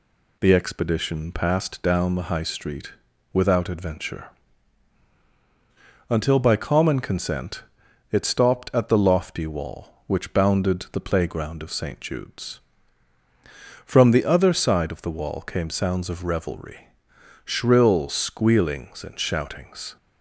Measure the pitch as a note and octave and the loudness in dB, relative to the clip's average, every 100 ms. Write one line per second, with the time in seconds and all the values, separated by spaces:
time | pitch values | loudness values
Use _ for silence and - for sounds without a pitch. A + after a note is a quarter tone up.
0 | _ _ _ _ G2 F2+ - - E2+ E2 | _ _ _ _ 4 4 4 -6 -2 -2
1 | - D#2+ D#2+ - F2 F#2 - - F2+ F2 | -4 -6 -6 -2 0 0 -4 -4 0 0
2 | F2+ F2+ E2+ E2 D#2+ - D2+ C#2+ - - | 0 -2 -2 -4 -4 -8 -10 -10 -12 -20
3 | _ _ _ F#2 F#2+ F2+ F2 F2 F2+ D#2+ | _ _ _ 0 4 2 0 -6 -8 -8
4 | - - - _ _ _ _ _ _ _ | -10 -10 -16 _ _ _ _ _ _ _
5 | _ _ _ _ _ _ _ _ - _ | _ _ _ _ _ _ _ _ -20 _
6 | _ A2+ C#3 C3+ B2 G#2+ - D3 E3 C3+ | _ 0 2 2 4 2 2 2 4 0
7 | - F#2 - D2 C2+ - - _ _ _ | -2 -4 -2 -6 -6 -14 -18 _ _ _
8 | _ G#2 - - B2 B2+ - B2 A2 G#2+ | _ -2 -2 2 2 2 -2 -4 2 4
9 | G2 F#2 - - D#2 D2 C#2+ - - _ | 4 4 0 -8 -6 -6 -8 -10 -18 _
10 | - F#2 - G2+ G2 G2 F#2+ F#2 - F#2+ | -4 -4 0 2 4 4 2 -2 -4 -10
11 | - F#2+ E2+ D#2+ D2+ E2 D#2 - D2+ - | -2 0 0 -4 -6 -8 -10 -8 -8 -10
12 | - B1 G1+ - - - _ _ _ _ | -10 -10 -12 -16 -16 -18 _ _ _ _
13 | _ _ _ _ - - - - - C3 | _ _ _ _ -20 -20 -20 -20 2 6
14 | B2 A#2+ - F3 F#3+ E3 - F#2 E2 - | 8 6 4 2 2 2 0 0 -2 -6
15 | E2+ D#2+ D2 - - F#2 D#2+ - F#2 F#2 | -8 -6 -6 -8 -8 -6 -6 -4 -2 -2
16 | F2 F2 F2 E2 - - - - _ _ | -6 -6 -4 -4 -4 -12 -14 -20 _ _
17 | _ _ - - - - A#2+ B2 A#2 F2+ | _ _ -20 -20 -8 -2 4 6 6 4
18 | C#2+ - - - A2 A2+ D#2+ C#2+ A#1+ - | 0 -6 -8 0 4 4 2 -4 -10 -16
19 | - - - E2 C#2+ - B1+ - - - | -16 -8 -4 -4 -6 -12 -16 -16 -16 -18
20 | _ _ | _ _